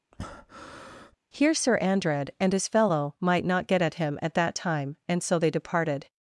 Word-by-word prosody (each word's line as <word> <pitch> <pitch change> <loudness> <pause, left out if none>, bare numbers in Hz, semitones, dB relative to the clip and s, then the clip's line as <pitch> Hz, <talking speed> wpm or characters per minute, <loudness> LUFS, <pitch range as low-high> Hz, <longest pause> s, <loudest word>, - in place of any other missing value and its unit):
Here 300 +3 +4
Sir 245 -8 +3
Andred 165 -8 0
and 190 0 +2
his 190 -2 +1
fellow 160 -10 +2
might 180 -1 +1
not 185 0 0
get 185 -2 +2
at 160 -3 +1
him 150 -4 -3
at 165 -1 -4
that 170 -1 +1
time, 150 -3 -3
and 175 0 -1
so 180 0 +1
they 165 -2 +2
departed. 165 -3 -2
175 Hz, 170 wpm, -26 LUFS, 155-185 Hz, -, Here